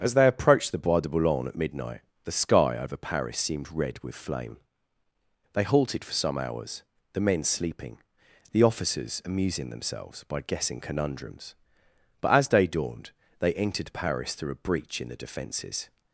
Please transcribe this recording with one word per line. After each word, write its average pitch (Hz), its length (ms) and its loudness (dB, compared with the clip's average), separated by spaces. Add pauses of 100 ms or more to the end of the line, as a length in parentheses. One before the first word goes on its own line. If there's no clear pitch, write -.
As 120 140 -2
they 135 100 8
approached 131 460 6
the 87 80 -2
Bois 85 220 4
de 76 80 -6
Boulogne 76 380 2
at - 80 -10
midnight, 69 460 -4 (220)
the 85 80 -8
sky 76 440 4
over 65 220 -6
Paris 65 400 -4
seemed 73 340 -6
red 76 320 -4
with 62 120 -10
flame. 60 420 -8 (960)
They 104 80 2
halted 127 420 2
for - 100 -12
some 69 260 0
hours, 58 420 -6 (320)
the 98 80 -2
men 95 220 2
sleeping, 71 560 -4 (520)
the 110 120 6
officers 87 600 0
amusing 90 440 -2
themselves 57 540 -10
by 71 180 -4
guessing - 400 -4
conundrums; 69 720 -6 (680)
but - 140 4
as 139 140 6
day 101 200 6
dawned, 65 440 -4 (300)
they 87 160 2
entered 98 360 -4
Paris 69 440 -4
through 69 160 -6
a 65 100 -10
breach - 400 -2
in 60 80 -10
the 62 80 -12
defences. - 720 -10 (240)